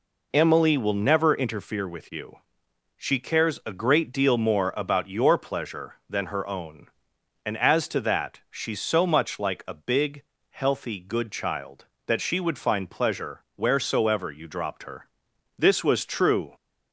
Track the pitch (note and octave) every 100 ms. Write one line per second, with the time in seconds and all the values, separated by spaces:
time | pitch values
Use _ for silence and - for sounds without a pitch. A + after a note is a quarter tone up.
0 | _ _ _ C#3+ D#3+ D#3+ D#3+ C#3+ G#2+ G2+
1 | A2 D3+ D#3+ C#3+ B2 G#2+ - G#2 F#2+ E2+
2 | - D#2+ C2+ - _ _ _ _ _ _
3 | - C3+ - D#3+ D#3+ C3+ A2+ F#2 A2+ D#3
4 | D3+ C3+ C3+ A#2+ A2+ G#2 F#2 G#2+ F#2+ F#2
5 | F#2 G2 C#3+ E3+ - F2+ D#2 D2+ C2+ -
6 | _ G2+ F#2 G2 G2 F#2+ E2 D2+ - _
7 | _ _ _ _ G#2+ G#2+ B2+ E3 - C#3+
8 | A2 F2+ D2 - _ - - G#2 - E3
9 | F#3 D3+ A#2 - G2+ F#2+ - D#2 - B2+
10 | D3 C#3+ _ _ _ - C3+ C3+ B2 G2
11 | F#2 A#2 A2+ - F#2 D2+ C#2 C#2 _ _
12 | - A2+ - F#3 E3+ C#3 A#2+ G2+ F#2 -
13 | A#2 G2+ D#2 C#2+ _ - A#2 C#3 - B2+
14 | A2 G#2+ F2 D2 E2 F2 D#2+ - - C2+
15 | - _ _ _ _ - D#3 F#3+ D#3+ A#2+
16 | - - F3 A2 D2 - _ _ _